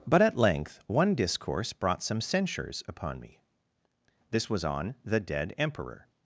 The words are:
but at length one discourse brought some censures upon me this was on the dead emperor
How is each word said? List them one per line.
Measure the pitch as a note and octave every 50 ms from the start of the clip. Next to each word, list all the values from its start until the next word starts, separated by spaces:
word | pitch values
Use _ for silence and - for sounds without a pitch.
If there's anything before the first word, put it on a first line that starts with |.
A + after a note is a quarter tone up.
| -
but | - C#3+ F3+
at | G#3+ A3+ -
length | - A#2 G2+ D#2+ C#2+ D2+ - - - _
one | - G2+ C3+ F3+ G#3 G3
discourse | B2 G2 F2 - - - - C#2 D#2+ A2+ - -
brought | _ - F#2 F2+ - -
some | - G#2 A2
censures | - - - F#3 G3 F3 - - C#2 - - - -
upon | - - - - D#2 C2+ C2
me | A#1 - _ _ _ _ _ _ _ _ _ _ _ _ _ _ _ _ _ _ _ _
this | - A2+ - -
was | A2+ F#2 F2
on | D#2 C#2+ C#2+ D2+ G#2 C3+ _ _
the | G2 G#2+ A2
dead | F#2+ - D2+ C#2+ D2 F#2+ -
emperor | - D3+ D#3 D3 - C#2+ B1+ A1 G1+ - _ _ _ _